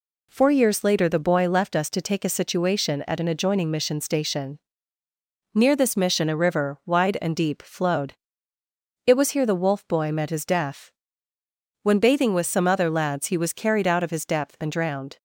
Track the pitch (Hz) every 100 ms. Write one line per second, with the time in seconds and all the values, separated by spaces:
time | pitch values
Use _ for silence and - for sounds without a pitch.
0 | _ _ _ - 269 285 220 208 202 208
1 | 170 165 151 180 180 180 - 156 151 185
2 | - 202 180 - 180 180 180 208 - 143
3 | - 160 170 160 185 202 160 156 - 151
4 | - 156 156 151 135 147 _ _ _ _
5 | _ _ _ _ _ 214 247 285 254 202
6 | 180 - 156 156 175 165 143 143 - 175
7 | 190 196 165 160 160 - - - 180 156
8 | 139 _ _ _ _ _ _ _ _ _
9 | - 247 277 285 240 180 185 202 _ 165
10 | 156 156 151 156 - 180 143 - - _
11 | _ _ _ _ _ _ _ _ 208 208
12 | 233 277 240 180 170 202 180 190 170 160
13 | 151 143 - 175 165 - 220 214 185 175
14 | 175 165 - 156 139 _ 156 170 165 139
15 | 139 -